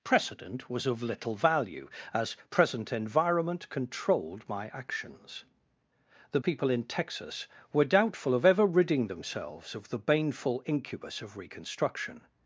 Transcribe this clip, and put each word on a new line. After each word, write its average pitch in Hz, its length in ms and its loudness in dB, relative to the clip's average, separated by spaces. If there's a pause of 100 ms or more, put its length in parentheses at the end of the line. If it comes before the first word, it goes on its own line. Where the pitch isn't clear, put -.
Precedent 127 640 0
was 123 200 -2
of 117 160 -2
little 113 320 -4
value, 101 520 2 (260)
as 113 220 -2 (140)
present 123 420 2
environment 170 760 2
controlled 113 800 -2
my 104 200 -4
actions. 117 720 -10 (880)
The 147 100 2
people 143 280 0
in 120 140 0
Texas - 600 -8 (260)
were 147 120 4
doubtful 190 500 4
of 123 100 2
ever 190 220 8
ridding 165 400 4
themselves 82 680 -8
of 104 160 -10
the 120 80 -4
baneful 143 680 0
incubus - 560 -6
of 104 140 -14
Reconstruction. - 840 -6 (240)